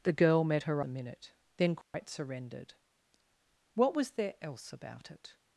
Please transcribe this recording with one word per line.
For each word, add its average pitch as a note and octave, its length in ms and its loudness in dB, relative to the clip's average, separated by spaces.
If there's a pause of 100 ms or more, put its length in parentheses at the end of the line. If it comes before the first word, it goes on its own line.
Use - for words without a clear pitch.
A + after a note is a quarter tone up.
The E3+ 100 2
girl E3 300 6
met D#3 200 2
her D3 240 -2
a C3 80 -6
minute, B2 400 -12 (240)
then F3 180 2
quite - 320 -10
surrendered. B2+ 680 -10 (960)
"What B3+ 220 4
was D4 160 0
there G3+ 280 -4
else C#3+ 320 -10
about - 400 -14
it?" - 280 -20 (180)